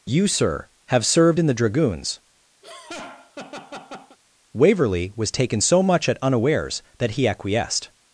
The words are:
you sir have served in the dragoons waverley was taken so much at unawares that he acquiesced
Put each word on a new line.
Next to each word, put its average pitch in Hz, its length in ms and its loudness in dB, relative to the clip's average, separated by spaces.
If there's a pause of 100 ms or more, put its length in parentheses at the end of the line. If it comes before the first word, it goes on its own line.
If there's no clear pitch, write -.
you 165 200 0
sir 87 400 -2 (200)
have 123 180 2
served 165 340 4
in 170 80 2
the 139 80 2
dragoons 113 680 -2 (2250)
waverley 110 640 2
was 110 140 -2
taken 113 320 -2
so 185 240 2
much 180 260 2
at 113 100 -2
unawares 131 640 0 (160)
that 117 140 -2
he 123 160 0
acquiesced - 640 -4 (220)